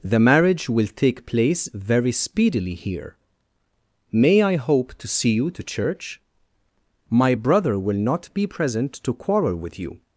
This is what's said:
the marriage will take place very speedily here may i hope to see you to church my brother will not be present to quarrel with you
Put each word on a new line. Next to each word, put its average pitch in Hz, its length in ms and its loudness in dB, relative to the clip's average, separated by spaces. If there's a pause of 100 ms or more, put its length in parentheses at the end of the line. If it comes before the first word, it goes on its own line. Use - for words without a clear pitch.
the 110 160 2
marriage 156 480 4
will 113 200 0
take - 380 -2
place 123 480 -2
very 117 380 0
speedily 117 640 -2
here 87 420 -8 (960)
may 151 300 4
i 196 140 2
hope 135 420 0
to - 100 -16
see - 240 0
you 123 200 0
to - 120 -14
church - 580 -6 (880)
my 127 240 4
brother 127 460 0
will 101 180 -2
not 113 360 -2
be 202 140 -2
present 139 460 -4 (120)
to 127 100 -2
quarrel 180 420 -2
with 82 220 -10
you 80 200 -10 (180)